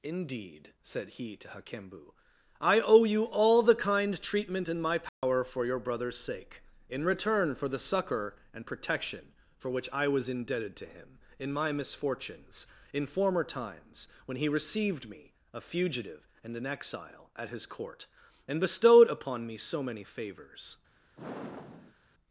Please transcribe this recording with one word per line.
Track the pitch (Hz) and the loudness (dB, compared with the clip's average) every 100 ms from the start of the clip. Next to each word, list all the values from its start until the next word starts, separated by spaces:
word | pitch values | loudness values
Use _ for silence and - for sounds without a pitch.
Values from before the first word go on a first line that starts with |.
"Indeed," | 143 180 156 123 92 76 - _ | -6 -6 -6 -8 -10 -16 -20 _
said | - 131 101 | -6 -4 -6
he | - 117 98 | -10 -10 -10
to | - | -14
Hakembu, | 98 - 113 95 92 73 _ _ _ _ _ | -16 -12 -12 -12 -16 -20 _ _ _ _ _
"I | 160 214 | 2 2
owe | 214 220 | 10 10
you | 226 214 | 10 2
all | 220 202 220 233 | 0 4 6 8
the | 226 | 6
kind | 226 196 202 202 185 | 4 4 2 2 -2
treatment | - 202 208 185 170 | 0 0 -2 -4 -2
in | 170 | -2
my | 160 170 | 0 -2
power | - _ 131 127 | -4 _ 0 2
for | 123 127 | 0 -2
your | 120 127 | -2 -2
brother's | 117 117 123 - | -4 -4 -4 -4
sake, | - 98 - - - - - | -6 -8 -10 -20 -20 -20 -10
in | 131 | -2
return | 165 190 214 214 170 | 0 0 2 2 2
for | 123 135 | 0 -2
the | 131 | 0
succor | - 190 - 117 104 - - | 2 0 0 -4 -4 -10 -18
and | 113 | -16
protection | - 127 - 156 - 90 - - _ _ | -10 -8 -2 -2 -4 -8 -14 -20 _ _
for | 131 | -4
which | 127 123 | -4 -4
I | 139 143 | -2 2
was | 139 120 | 2 0
indebted | 127 120 123 104 - | -4 -4 -4 -6 -10
to | 98 | -14
him, | 87 - - - - | -16 -20 -20 -20 -12
in | 135 | -6
my | 143 156 | -2 -2
misfortunes, | 143 135 - 143 127 - 85 - - - - - | -2 -6 -4 -4 -2 -6 -10 -12 -10 -10 -16 -8
in | 143 | -6
former | 143 185 196 180 | -4 0 2 2
times, | 151 135 113 80 - - - - | -2 -4 -8 -10 -12 -10 -10 -14
when | - 127 | -10 -4
he | 151 | 0
received | 147 - 220 208 151 107 | 0 0 0 0 -4 -10
me, | 95 - _ _ | -16 -20 _ _
a | 117 | -14
fugitive | - 170 180 123 98 76 _ _ | -6 -2 -2 -2 -6 -14 _ _
and | 117 | -12
an | 117 | -8
exile, | 131 139 - 101 78 76 - | -8 -6 -6 -6 -10 -20 -18
at | - 113 | -12 -10
his | - - | -8 -10
court, | - 92 - - _ - - - | -8 -10 -10 -20 _ -20 -20 -6
and | 156 | -2
bestowed | 180 - 233 233 233 | 0 6 10 12 10
upon | 143 - 120 | 6 -6 -6
me | 117 | -8
so | 110 - 156 | -4 -4 -2
many | 131 110 | -4 -6
favors. | 98 - 107 92 - - - - _ _ _ - - - - - - - - _ _ _ _ | -10 -8 -8 -10 -18 -14 -12 -14 _ _ _ -16 -12 -12 -12 -14 -16 -20 -20 _ _ _ _